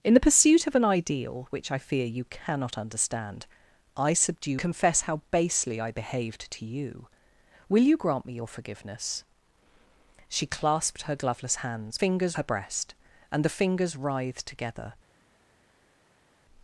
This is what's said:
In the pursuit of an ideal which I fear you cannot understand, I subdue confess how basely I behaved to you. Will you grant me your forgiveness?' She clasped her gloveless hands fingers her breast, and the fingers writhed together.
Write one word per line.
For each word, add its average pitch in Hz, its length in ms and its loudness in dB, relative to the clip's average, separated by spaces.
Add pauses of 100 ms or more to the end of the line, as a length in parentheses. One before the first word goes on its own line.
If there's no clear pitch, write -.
In 220 120 8
the 262 120 10
pursuit 311 380 8
of 294 80 -2
an 247 100 4
ideal 139 680 0
which - 200 -8
I 135 60 -2
fear 131 280 -2
you 120 260 -4
cannot 139 460 -4
understand, 110 680 -6 (500)
I 147 180 2
subdue 151 460 -2
confess 175 440 2
how 156 280 -4
basely 170 500 0
I 113 100 -4
behaved 113 600 -6
to - 160 -10
you. 123 400 -8 (640)
Will 220 120 6
you 294 140 6
grant 151 300 -2
me 127 80 -10
your 117 140 -8
forgiveness?' - 760 -10 (1040)
She - 160 -2
clasped - 580 0
her 147 140 -4
gloveless 127 400 -2
hands 113 420 -8
fingers 185 400 0
her 151 100 -2
breast, - 500 -4 (380)
and 147 120 0
the 160 120 0
fingers 185 400 0
writhed 131 500 -4
together. 113 480 -10 (1700)